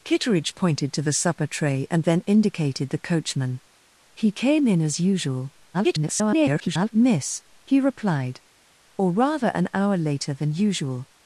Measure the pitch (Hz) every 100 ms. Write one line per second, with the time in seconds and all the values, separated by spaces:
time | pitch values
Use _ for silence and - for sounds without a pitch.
0 | - 330 262 180 147 - 180 147 139 -
1 | 147 143 180 160 147 - 151 135 135 165
2 | 160 165 - 214 208 - 147 - 135 156
3 | - 170 - 139 127 127 _ _ _ _
4 | _ - 220 - 247 302 262 175 156 143
5 | 180 190 143 127 135 _ _ 175 226 156
6 | 151 - 214 320 294 147 - 156 208 214
7 | 254 170 - - _ - - 269 262 -
8 | 208 147 127 127 _ _ _ _ _ -
9 | 185 180 269 311 226 175 175 190 202 190
10 | 151 139 - 139 151 156 208 185 139 127
11 | 131 _